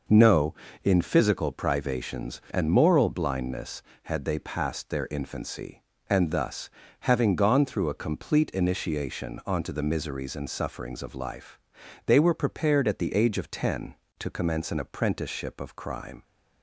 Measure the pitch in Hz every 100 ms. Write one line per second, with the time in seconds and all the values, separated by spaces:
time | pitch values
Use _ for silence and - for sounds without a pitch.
0 | - 107 113 85 76 - - - 98 90
1 | - 165 104 98 76 - 85 71 71 64
2 | - 64 58 - - - 78 98 165 165
3 | 101 - 76 65 64 60 57 - _ -
4 | - 80 69 78 - - 71 - - 76
5 | 69 73 67 65 58 - 50 - _ _
6 | _ 98 82 80 57 - - - - _
7 | - 117 113 85 101 131 139 - 80 71
8 | - 76 - 151 156 95 90 90 - 76
9 | 69 - 60 58 - 90 82 73 76 80
10 | 76 67 67 78 69 - 78 - 62 60
11 | 65 65 64 57 - - _ - - -
12 | - 127 170 - 131 - 156 147 120 95
13 | 87 101 117 98 82 - 113 67 55 -
14 | _ _ - - 85 80 - 78 67 -
15 | 110 92 76 - 69 - 69 - - 60
16 | 53 64 _ _ _ _